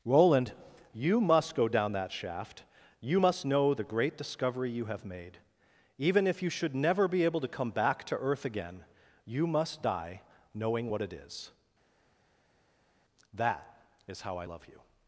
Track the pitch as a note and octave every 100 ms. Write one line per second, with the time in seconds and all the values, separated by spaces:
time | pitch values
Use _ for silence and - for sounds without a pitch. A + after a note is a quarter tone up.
0 | A#2 C#3 F3+ C#3 A#2+ - - - - A2
1 | C#3+ A3+ F#3 D#3+ - - A2+ A2+ G#2 G2
2 | F#2 - F#2+ E2+ G#2+ - - - - _
3 | A#2 F#3 F3+ E3+ C#3 C#3 C#3+ C3+ G#2 A2
4 | C#3 - - - B2+ B2 B2+ A#2 A2 G2+
5 | G2 F2+ F2 - _ _ _ _ _ -
6 | D3+ F#3+ F#3+ F3 F3+ - E3 C3 D3+ F#3
7 | F#3+ F#3 E3 E3 C3 - A#2+ A2 A#2 C3
8 | - - C3 C#3+ C3 G#2 F2 F2+ - _
9 | _ _ - B2 E3+ D#3 D#3+ - A#2+ F#2
10 | E2+ F#2+ - - _ G#2 A2+ A#2 A#2 G#2
11 | G2 E2+ - - - _ _ _ _ _
12 | _ _ _ _ _ _ _ _ _ _
13 | _ _ _ G2 A#2 E2+ - - _ _
14 | - F#2 G2+ F2+ F2 E2 - - _ _